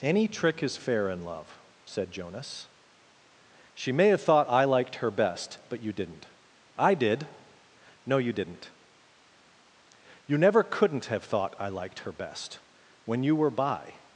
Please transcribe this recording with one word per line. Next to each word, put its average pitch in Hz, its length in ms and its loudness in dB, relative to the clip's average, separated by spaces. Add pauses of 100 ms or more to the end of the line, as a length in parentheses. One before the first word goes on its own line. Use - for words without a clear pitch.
'Any 190 260 2
trick 160 360 -2
is 135 140 -4
fair 107 320 -2
in 90 120 -6
love,' 85 380 -12 (260)
said 92 260 -6
Jonas. 92 580 -14 (1040)
'She - 180 -6
may 165 160 6
have 202 140 4
thought 151 280 4
I 127 160 6
liked 127 300 2
her 117 160 -2
best, 98 480 -2 (100)
but 120 120 -8
you 110 120 -6
didn't.' 85 340 -8 (480)
'I 135 200 4
did!' 127 320 0 (800)
'No, 135 120 0
you 120 160 0
didn't. 90 380 -8 (1500)
You 147 120 0
never 196 260 6
couldn't 160 420 0
have 107 180 -4
thought 98 360 -2
I 101 100 -4
liked 92 300 -8
her 101 120 -10
best, - 480 -12 (460)
when 120 180 -2
you 151 120 2
were 151 160 2
by. 120 440 -4 (200)